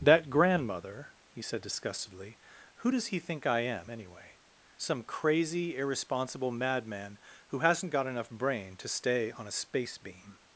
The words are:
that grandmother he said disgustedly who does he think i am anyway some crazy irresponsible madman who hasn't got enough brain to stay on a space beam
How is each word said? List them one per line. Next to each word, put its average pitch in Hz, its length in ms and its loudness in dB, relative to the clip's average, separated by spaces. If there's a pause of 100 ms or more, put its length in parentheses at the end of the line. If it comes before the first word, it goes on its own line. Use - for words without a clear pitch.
that 151 280 8
grandmother 127 760 2 (200)
he 113 140 -12
said 110 180 -4
disgustedly 98 760 -8 (380)
who - 140 0
does 254 180 0
he 185 120 -2
think 156 260 -6
i 120 160 4
am 113 300 -4
anyway 95 440 -14 (440)
some 127 260 -4
crazy 160 720 0
irresponsible 131 760 -2
madman 113 680 -2 (300)
who 131 120 -4
hasn't 165 320 2
got 135 140 2
enough 120 220 -4
brain 110 480 -2
to - 120 -10
stay 120 420 2
on 110 160 -12
a 101 40 -10
space - 460 -4
beam 95 420 -18 (160)